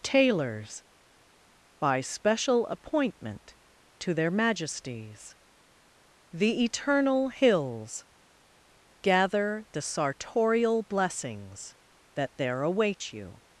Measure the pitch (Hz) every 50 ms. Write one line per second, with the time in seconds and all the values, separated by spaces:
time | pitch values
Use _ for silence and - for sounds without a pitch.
0 | - - - 269 269 254 226 165 139 123 110 107 107 - - - _ _ _ _
1 | _ _ _ _ _ _ _ _ _ _ _ _ _ _ _ _ 151 143 131 131
2 | 135 - - - - 208 226 226 - - 247 240 208 - - - - - - 302
3 | 277 214 - - - 110 101 - _ - - _ _ _ _ _ _ _ _ _
4 | - 185 170 156 160 175 180 208 226 233 220 170 165 143 - - - 135 120 113
5 | 110 107 107 - - - - _ _ _ _ _ _ _ _ _ _ _ _ _
6 | _ _ _ _ _ _ - 165 202 220 226 240 240 226 - - - 285 285 277
7 | 277 269 269 262 269 262 - - 269 247 208 165 139 131 117 113 110 113 - -
8 | - _ _ _ _ _ _ _ _ _ _ _ _ _ _ _ _ _ _ _
9 | - 196 185 185 190 190 - 208 202 208 208 214 220 _ - 151 - - - -
10 | 151 139 139 _ - - - 240 226 226 226 233 233 226 226 226 214 _ 202 196
11 | 190 180 - - - 127 110 101 101 95 98 - - - - _ _ _ _ _
12 | _ _ _ 147 139 - _ - 139 127 123 127 143 165 185 208 220 208 190 _
13 | - - - 107 101 90 95 - _ _ _ _